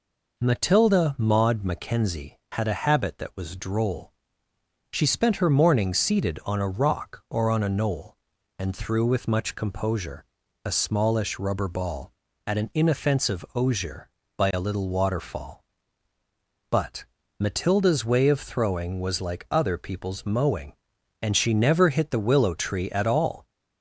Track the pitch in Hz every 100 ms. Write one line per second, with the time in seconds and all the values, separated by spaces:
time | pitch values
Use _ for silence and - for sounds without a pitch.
0 | _ _ _ _ 120 120 - 196 226 190
1 | 160 139 110 107 113 110 95 - - 117
2 | 107 82 71 _ _ - 107 101 - 147
3 | 98 - - - 78 90 95 104 110 87
4 | - _ _ _ _ _ _ _ _ -
5 | 147 - 240 202 175 139 170 131 95 90
6 | - 208 110 76 - 101 98 95 143 -
7 | - - _ 117 113 110 101 98 110 85
8 | - _ _ _ _ - 95 - - 110
9 | 117 127 - 110 - - 107 - 110 113
10 | 82 67 _ _ _ _ 104 - - 104
11 | 110 113 101 - 98 98 98 92 90 76
12 | 69 _ _ _ - 104 107 160 165 147
13 | 147 139 - 92 - 123 127 110 82 71
14 | - _ _ - 98 92 95 101 95 92
15 | 95 90 - 82 76 - _ _ _ _
16 | _ _ _ _ _ _ _ 107 87 -
17 | - _ _ _ 104 - 175 196 185 156
18 | 113 123 139 139 - - 107 90 87 95
19 | 92 95 90 87 - 156 117 87 - 92
20 | 92 95 104 110 147 92 71 _ _ _
21 | _ _ 110 101 117 107 120 160 180 139
22 | 156 117 104 143 104 85 - 92 92 98
23 | 110 135 165 - - _ _ _